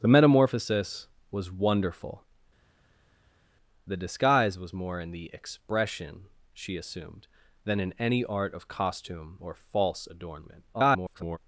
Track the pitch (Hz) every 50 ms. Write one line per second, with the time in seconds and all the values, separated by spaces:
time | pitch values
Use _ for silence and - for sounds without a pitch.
0 | - 113 127 147 151 147 139 135 135 127 - 117 - - 110 104 98 - - -
1 | - _ _ _ _ _ - 101 92 90 92 92 101 104 104 101 95 90 85 -
2 | - - - - _ _ _ _ _ _ _ _ _ _ _ _ _ _ _ _
3 | _ _ _ _ _ _ _ _ _ _ _ _ _ _ _ _ _ 92 95 87
4 | 92 87 - - 131 131 139 135 117 104 90 90 90 85 - 92 90 90 90 87
5 | 85 85 87 85 85 - - - - - - - _ - 107 110 110 107 - -
6 | - 76 - 92 95 - _ _ _ _ _ - - - 92 82 76 - - 90
7 | 80 - 82 - - _ _ _ _ _ _ _ _ 107 104 101 95 92 - -
8 | 117 117 123 123 120 - 104 98 98 95 - 87 - - - - 98 90 - -
9 | - - 90 82 78 78 90 - - 85 78 - _ _ - 104 98 90 82 -
10 | - - 87 85 87 85 78 76 78 - - - _ _ _ 113 131 139 135 92
11 | 90 90 _ - 85 82 82 82 _